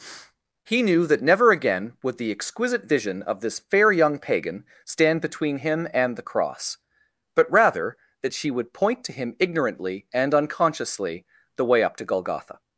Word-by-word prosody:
He 235 +2 +1
knew 175 -6 +3
that 155 - +3
never 210 +7 +7
again 120 - -1
would 130 -2 -4
the 115 -3 -4
exquisite 240 - -3
vision 105 -10 -1
of - - -5
this 115 -1 -5
fair 210 +2 +5
young 155 -6 +3
pagan - - -3 0.2
stand 160 0 +2
between 155 -2 -4
him 155 +3 -2
and 125 -1 +1
the - - -11
Cross, - - -4 0.6
but 475 0 +4
rather 480 -1 +4 0.2
that 400 - -4
she 150 - -3
would 120 -2 -5
point 235 +6 -1
to - - -7
him 125 -3 -7
ignorantly 100 - -2
and 135 +4 +1
unconsciously 150 - -1 0.3
the - - 0
way - - +4
up - - -2
to - - -10
Golgotha. 95 - -5
155 Hz, 170 wpm, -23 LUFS, 125-195 Hz, 0.6 s, never